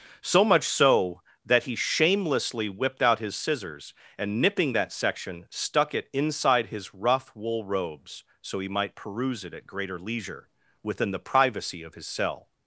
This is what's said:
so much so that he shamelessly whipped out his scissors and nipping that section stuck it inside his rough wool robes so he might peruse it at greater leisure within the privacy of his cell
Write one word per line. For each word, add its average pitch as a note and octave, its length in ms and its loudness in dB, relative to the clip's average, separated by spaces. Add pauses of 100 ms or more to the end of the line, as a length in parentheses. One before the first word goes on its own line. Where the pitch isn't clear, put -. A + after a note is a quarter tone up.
(200)
so F#3 220 4
much F#3+ 200 6
so G#2+ 580 4 (240)
that A#2+ 180 4
he B2 120 -6
shamelessly D3+ 920 0
whipped B2 320 -4
out A#2 180 4
his G#2+ 160 -4
scissors G2 580 -6 (240)
and G#2 240 -2
nipping E3+ 320 2
that G2+ 200 0
section F#2 580 -4
stuck - 440 -2
it A2 180 -4
inside C3+ 540 2
his G2+ 280 -10
rough A#2+ 400 0
wool A2+ 300 -4
robes F#2 600 -4 (180)
so - 180 -6
he F#2+ 80 -4
might G2+ 280 -2
peruse A2+ 480 -6
it E2 100 -12
at D#2 120 -14
greater F#2+ 320 -8
leisure F#2 500 -8 (340)
within G#2 280 -2
the F#2 80 -4
privacy G#2+ 640 0
of D#2+ 140 -16
his D#2 120 -14
cell F2 420 -4 (180)